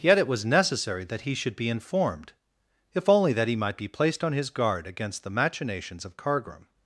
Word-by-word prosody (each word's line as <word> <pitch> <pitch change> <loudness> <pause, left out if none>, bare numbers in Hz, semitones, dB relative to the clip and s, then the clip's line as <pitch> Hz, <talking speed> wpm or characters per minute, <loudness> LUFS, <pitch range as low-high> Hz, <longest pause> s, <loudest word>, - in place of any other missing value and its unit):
Yet 190 +4 +8
it 195 - +3
was 125 -5 -1
necessary 115 - +2
that 110 +4 -7
he 135 -1 -3
should 125 0 -3
be 115 -2 -2
informed, 115 - -2 0.6
if 180 - -3
only 200 -6 +7
that 115 0 +1
he 120 - +1
might 105 -2 -2
be 105 - -7
placed 155 - 0
on 165 -3 +1
his 140 -1 -1
guard 110 -10 -1
against 100 +1 -7
the - - -9
machinations 100 - -2
of 95 -3 -15
Cargrim. 145 -5 -4
120 Hz, 210 wpm, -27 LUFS, 100-155 Hz, 0.6 s, Yet